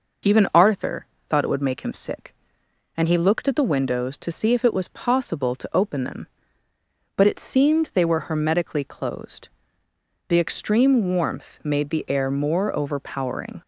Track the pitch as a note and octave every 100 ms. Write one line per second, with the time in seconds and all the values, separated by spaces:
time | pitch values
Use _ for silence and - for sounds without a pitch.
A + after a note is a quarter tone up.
0 | _ _ G3 G#3 G3+ E3+ G3+ G3+ - -
1 | - _ _ D3 - C#3 C#3 C3 A#2+ -
2 | - - - _ _ _ _ _ _ -
3 | E3 E3+ F3 A3 - C4 A#3+ C#3 C3+ B2
4 | B2+ - - - A3 A#3+ A#3+ G3 F3 -
5 | - C4 - D3 B2+ B2+ - F3 G#3 C#3
6 | B2 - - _ _ _ _ _ _ _
7 | _ - G3+ - - C4 C#4+ D#4+ D#4+ -
8 | E3+ D#3+ - D#3 D#3 E3+ E3+ D3 C#3+ -
9 | B2+ - - - - _ _ _ _ _
10 | _ _ _ F3 E3 - - A3 C4+ C4
11 | F#3 F3+ C#3 C#3 - - D3+ C#3+ D3 D#3+
12 | - C#3 C3+ C#3 D3 E3+ G#3 - C#3+ C#3+
13 | - - C3 A2+ - E3+